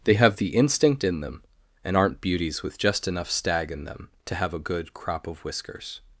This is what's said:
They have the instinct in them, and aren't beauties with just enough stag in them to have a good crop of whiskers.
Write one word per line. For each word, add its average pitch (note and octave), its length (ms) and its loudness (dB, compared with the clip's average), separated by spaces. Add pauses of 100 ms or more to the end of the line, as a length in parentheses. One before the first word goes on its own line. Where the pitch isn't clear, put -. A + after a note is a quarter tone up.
They G#2+ 120 6
have G#2+ 220 6
the F2+ 180 -2
instinct C#3+ 480 4
in F2 180 0
them, - 220 -8 (400)
and F#2 120 -2
aren't F#2+ 260 2
beauties E2+ 420 -2
with - 140 -8
just - 300 0
enough F2 220 -4
stag E2 420 -2
in C#2+ 140 -8
them - 240 -14 (160)
to - 100 -6
have F2 180 -2
a F2 60 -6
good E2+ 340 -6
crop - 340 -6
of E2 180 -10
whiskers. - 560 -10 (200)